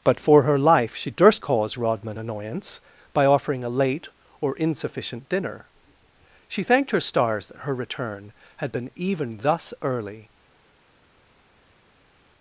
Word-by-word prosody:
But 130 - +3
for 150 -2 +7
her 150 -1 +3
life 140 -6 +5
she - - -6
durst 210 +5 +7
cause 110 +2 -1
Rodman 115 -2 -3
annoyance 110 -1 -7 0.3
by 140 -2 +4
offering 140 -2 +2
a 120 - -4
late 135 +4 -1 0.3
or 140 -3 -2
insufficient 140 -5 -3
dinner. 190 +1 -4 0.8
She 195 - -4
thanked 255 +3 +3
her 195 - +3
stars 110 - 0
that - - -20
her 140 - -3
return 110 -5 -8 0.3
had 145 -4 -6
been 125 +2 -6
even 160 - -4
thus 155 +3 0
early. 110 -6 -6
135 Hz, 135 wpm, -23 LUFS, 115-155 Hz, 0.8 s, for